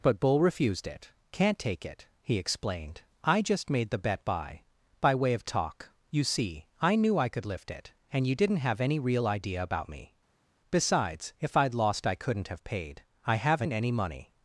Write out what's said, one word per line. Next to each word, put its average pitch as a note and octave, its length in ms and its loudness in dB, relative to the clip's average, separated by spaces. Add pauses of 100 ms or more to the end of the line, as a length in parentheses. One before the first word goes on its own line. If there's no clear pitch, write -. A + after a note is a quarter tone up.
But A#2+ 180 4
Bull C#3+ 220 4
refused D3 460 2
it. - 240 -12 (200)
"Can't G3+ 280 2
take G2 260 -4
it," - 220 -14 (160)
he A2+ 160 0
explained. E2+ 600 -6 (220)
"I F#3+ 200 2
just - 260 -2
made A#2+ 220 0
the A2 80 -2
bet G2 260 -2
by D#2 380 -4 (360)
by C#3 140 4
way B2+ 220 2
of A2 100 -8
talk. - 460 -4 (180)
You D3 140 0
see, F2 420 -2 (160)
I F3+ 140 4
knew A3 240 2
I B2+ 100 0
could - 160 -6
lift G2+ 240 -6
it; - 240 -12 (180)
and C3+ 140 0
you C3 80 2
didn't F#3+ 340 2
have A2+ 140 0
any C#3 160 2
real B2 300 2
idea G2+ 340 -2
about F2 280 -4
me. - 260 -16 (560)
Besides, C3 680 0
if D#3 160 -2
I'd C#3 180 4
lost G#2+ 320 0
I F#2+ 80 2
couldn't G#2 340 -4
have - 160 -10
paid. E2+ 380 -8 (240)
I A2+ 80 2
haven't D3 380 0
any A2+ 180 0
money." F2+ 420 -4 (120)